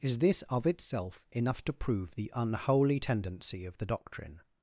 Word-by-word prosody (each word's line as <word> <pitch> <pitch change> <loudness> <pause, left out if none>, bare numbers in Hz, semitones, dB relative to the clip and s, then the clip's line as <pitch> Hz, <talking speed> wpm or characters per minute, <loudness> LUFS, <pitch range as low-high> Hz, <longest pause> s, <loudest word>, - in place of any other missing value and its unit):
Is 130 -4 +1
this 185 +8 +5
of 125 +1 -2
itself 95 - -1
enough 120 +2 -1
to - - +1
prove 110 - -3
the 105 0 -6
unholy 135 +4 +3
tendency 95 -7 -2
of 90 0 -12
the - - -4
doctrine? 75 +2 -7
120 Hz, 170 wpm, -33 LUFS, 95-135 Hz, -, this